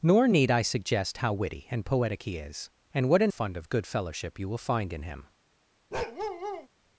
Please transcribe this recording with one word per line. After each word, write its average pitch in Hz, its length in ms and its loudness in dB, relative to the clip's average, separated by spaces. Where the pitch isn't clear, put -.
Nor 208 240 6
need 156 220 6
I 120 140 4
suggest 101 540 -2
how 117 140 0
witty 98 380 -4
and 113 160 -4
poetic 117 380 0
he 90 140 -4
is, 76 340 -10
and 127 160 0
what 170 140 6
an 214 100 2
fund 101 280 -4
of 82 120 -10
good 113 160 0
fellowship 87 540 -6
you 95 100 -4
will 110 80 -4
find 110 360 -2
in 80 100 -8
him." 71 240 -10